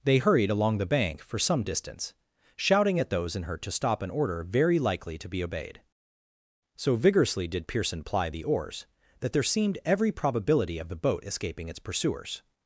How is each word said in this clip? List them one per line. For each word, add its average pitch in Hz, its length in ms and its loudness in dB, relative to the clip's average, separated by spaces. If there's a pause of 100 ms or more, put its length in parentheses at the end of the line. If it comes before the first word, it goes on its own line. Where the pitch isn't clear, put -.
They 135 140 4
hurried 127 340 4
along 107 280 2
the 98 80 0
bank 104 360 0
for - 200 -8
some 143 240 2
distance, - 500 -6 (420)
shouting 196 440 4
at - 120 0
those 87 240 -2
in 92 80 -4
her 82 140 -6
to - 140 -10
stop 113 320 -2
an 92 80 -6
order 92 320 -2
very 147 360 2
likely 90 400 -2
to 90 100 -12
be 90 140 -2
obeyed. 85 380 -6 (960)
So 131 200 0
vigorously 131 520 4
did 82 200 -4
Pearson 90 360 -4
ply 90 260 -2
the 78 140 -8
oars, 110 440 -4 (340)
that 117 120 -4
there 147 100 2
seemed 208 420 0
every 196 260 2
probability 113 680 0
of 82 100 -8
the 90 60 -6
boat 101 300 0
escaping 82 440 -6
its - 100 -10
pursuers. - 640 -4 (220)